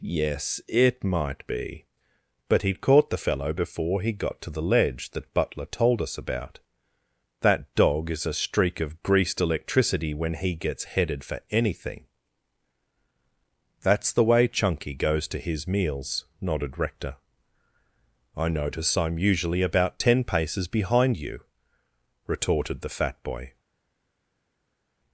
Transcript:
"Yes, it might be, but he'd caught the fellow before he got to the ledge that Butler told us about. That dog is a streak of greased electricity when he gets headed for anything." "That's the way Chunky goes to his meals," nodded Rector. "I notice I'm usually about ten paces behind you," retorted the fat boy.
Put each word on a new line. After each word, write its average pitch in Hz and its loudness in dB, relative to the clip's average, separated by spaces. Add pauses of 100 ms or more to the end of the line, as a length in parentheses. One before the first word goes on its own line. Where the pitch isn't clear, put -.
"Yes, 76 -2
it 123 2
might 80 -2
be, - -6 (640)
but 104 4
he'd 95 0
caught 143 6
the - -2
fellow 71 -2
before 85 -2
he 110 0
got 101 -6
to - -8
the 78 -6
ledge 85 0
that - -10
Butler 73 -2
told 117 2
us 71 -4
about. 64 -8 (840)
That - 2
dog 80 4
is 80 -4
a 78 -2
streak - 0
of 80 -4
greased 95 2
electricity 82 0
when 82 -2
he 87 -2
gets 78 -4
headed 78 -2
for - -8 (120)
anything." 104 -2 (1800)
"That's 101 2
the 120 4
way 120 6
Chunky 82 -2
goes 78 0
to 78 -6
his 76 -4
meals," 82 -2 (160)
nodded 76 -4
Rector. 73 -4 (1160)
"I 80 0
notice 78 -2
I'm 82 0
usually 90 0
about 90 0
ten 123 4
paces 85 -2
behind 117 2
you," 57 -8 (840)
retorted 76 0
the 76 -6
fat - -4
boy. 64 -8 (1600)